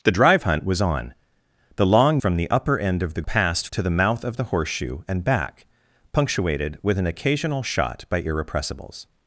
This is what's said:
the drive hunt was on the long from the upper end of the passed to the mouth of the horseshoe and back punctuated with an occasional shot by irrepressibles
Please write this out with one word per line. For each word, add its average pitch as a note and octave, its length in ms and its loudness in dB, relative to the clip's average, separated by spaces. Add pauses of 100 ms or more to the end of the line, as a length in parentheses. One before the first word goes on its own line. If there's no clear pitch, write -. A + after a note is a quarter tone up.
the - 80 4
drive C#3+ 320 4
hunt D2+ 200 0
was F#2 180 0
on D2 320 0 (640)
the G#2 100 4
long B2+ 360 6
from F#2+ 200 2
the E2+ 120 0
upper C3 280 0
end F2+ 240 0
of D#2+ 140 -4
the E2+ 60 -4
passed F2 520 -2
to F#2+ 100 -2
the F2 80 2
mouth G2 340 0
of A#2 120 -6
the B2+ 80 -4
horseshoe D#2+ 640 -4
and F#2 160 -4
back G2+ 440 -2 (460)
punctuated D#2 680 0
with G2 160 0
an F#2 100 0
occasional C#3 560 -2
shot - 460 -4
by F2+ 120 0
irrepressibles D2+ 880 -6 (200)